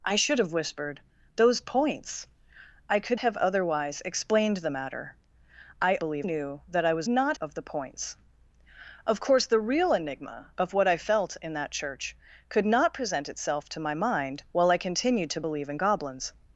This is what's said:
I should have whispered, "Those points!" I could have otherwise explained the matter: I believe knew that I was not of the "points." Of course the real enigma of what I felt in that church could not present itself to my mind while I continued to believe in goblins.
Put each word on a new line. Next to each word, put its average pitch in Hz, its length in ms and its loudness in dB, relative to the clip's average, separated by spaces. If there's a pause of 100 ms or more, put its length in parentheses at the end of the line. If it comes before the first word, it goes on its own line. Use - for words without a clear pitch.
I 190 120 0
should 247 240 2
have 185 120 2
whispered, 147 480 -4 (360)
"Those 233 260 6
points!" - 640 -2 (640)
I 208 100 4
could 233 200 -2
have 226 200 0
otherwise 165 680 0
explained 214 540 2
the 160 140 -2
matter: 135 440 -8 (640)
I 185 200 2
believe 151 300 -2
knew 147 480 -4
that 170 160 0
I 165 80 4
was 165 160 0
not 269 340 2
of 151 120 -8
the 160 80 -6
"points." - 540 -8 (920)
Of 214 140 2
course 262 280 4
the 220 120 4
real 294 320 2
enigma 143 680 -4
of 180 140 0
what 190 160 4
I 175 80 6
felt 208 460 0
in 160 140 -8
that 147 160 -4
church - 440 -8 (320)
could 208 180 0
not 247 280 4
present 175 340 -4
itself 147 400 -4
to 160 180 -8
my 151 80 -2
mind 151 500 -2 (100)
while 175 180 4
I 180 60 6
continued 180 540 0
to 160 100 -4
believe 151 300 -4
in 147 100 -6
goblins. 147 540 -2 (220)